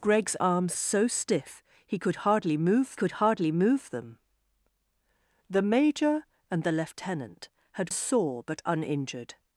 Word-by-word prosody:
Greg's 210 -1 +3
arms 180 -1 +1
so 220 -2 +2
stiff 245 - -2 0.2
he 210 - -4
could 175 -1 -1
hardly 205 -7 +2
move 215 +11 +2
could 190 -5 -1
hardly 210 -7 +2
move 220 +11 +2
them. 115 -2 -10 1.3
The 195 +1 +2
Major 300 +7 +3 0.2
and 175 -3 -2
the 170 - +1
Lieutenant 160 - -6 0.2
had 185 -3 -5
sore 170 - 0
but 155 +4 -7
uninjured. 145 -7 -4
185 Hz, 130 wpm, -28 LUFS, 160-215 Hz, 1.3 s, Greg's